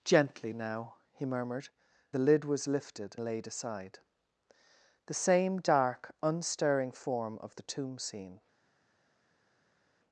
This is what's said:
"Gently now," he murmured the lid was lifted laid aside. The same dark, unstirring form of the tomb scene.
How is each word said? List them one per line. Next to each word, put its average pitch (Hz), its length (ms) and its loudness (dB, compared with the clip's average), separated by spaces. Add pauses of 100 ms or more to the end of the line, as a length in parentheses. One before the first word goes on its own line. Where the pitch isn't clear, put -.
"Gently 139 500 4
now," 113 420 -6 (180)
he - 120 -8
murmured 123 440 -4 (460)
the 135 40 0
lid 147 260 6
was 143 220 -2
lifted 139 520 -4
laid 113 280 -4
aside. 104 520 -10 (1040)
The - 80 -8
same 185 460 4
dark, 135 640 4
unstirring 151 720 0
form 117 480 -4
of - 160 -14
the - 80 -14
tomb 131 360 -8
scene. 95 420 -12 (1700)